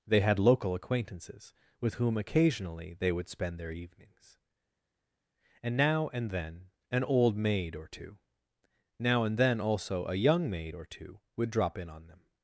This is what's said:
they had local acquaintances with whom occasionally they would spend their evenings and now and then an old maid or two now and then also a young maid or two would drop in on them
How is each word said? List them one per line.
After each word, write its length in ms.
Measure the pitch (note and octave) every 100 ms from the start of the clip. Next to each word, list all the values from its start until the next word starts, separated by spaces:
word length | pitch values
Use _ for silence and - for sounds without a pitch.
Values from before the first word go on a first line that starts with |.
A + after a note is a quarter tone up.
they 160 | - G#2+
had 180 | G2+ G2+
local 360 | G2+ C3 F#2+
acquaintances 760 | F#2 - B2+ A2 F2 - - - _ _ _
with 160 | A#2
whom 220 | - A#2+ A2
occasionally 760 | - D#3 E3 G#2+ F#2 E2 E2+
they 180 | E2+ F#2
would 180 | F2 F2+
spend 300 | - F2+ E2+
their 120 | E2
evenings 680 | E2 E2+ _ - _ - _ _ _ _ _ _ _ _ _ _ _ _ _
and 140 | A#2+ A#2+
now 320 | D3 D#3+ D#3
and 200 | B2 A2+
then 400 | F#2 D#2+ E2+ F#2 _ _
an 140 | B2+
old 320 | C3 C3 A#2+ G#2
maid 400 | G#2+ G#2 E2+ D#2
or 120 | D#2+
two 300 | - E2+ G2+ _ _ _ _ _ _ _ _
now 260 | A#2+ B2
and 140 | A2 G#2+
then 220 | B2+ A2+
also 460 | G#2+ G#2+ - F#2 E2+
a 80 |
young 360 | F#2 B2 E3+ D#3
maid 260 | F2 D#2+
or 120 | E2
two 340 | D#2+ - - - _
would 140 | - A#2
drop 280 | A2 F2 -
in 120 | E2+
on 180 | D#2+ E2
them 180 | - _ _